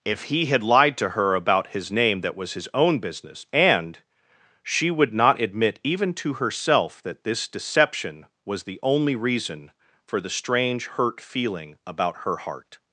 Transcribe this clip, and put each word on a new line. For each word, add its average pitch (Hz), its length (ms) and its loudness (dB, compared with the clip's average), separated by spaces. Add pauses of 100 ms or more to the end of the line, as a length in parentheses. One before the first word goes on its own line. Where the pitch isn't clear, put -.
If 104 200 -2
he 156 240 0
had 131 160 2
lied 135 340 6
to 101 120 0
her 98 260 2
about 92 320 2
his 92 240 -8
name 107 300 2
that 85 140 -4
was 92 180 -8
his 92 200 -8
own 147 260 2
business, 85 540 -10
and 101 460 2 (640)
she - 280 -2
would 151 220 2
not 117 260 4
admit 107 440 0
even 185 320 -2
to 147 180 -4
herself 120 720 0
that 87 200 -8
this 110 240 -4
deception 98 800 -2 (200)
was 98 180 -6
the 95 180 -10
only 143 340 2
reason 110 560 -4 (340)
for 107 140 -2
the 92 100 -6
strange, 123 580 -2
hurt - 360 -2
feeling 90 640 -6
about 87 380 -4
her 90 140 -2
heart. - 420 -12 (140)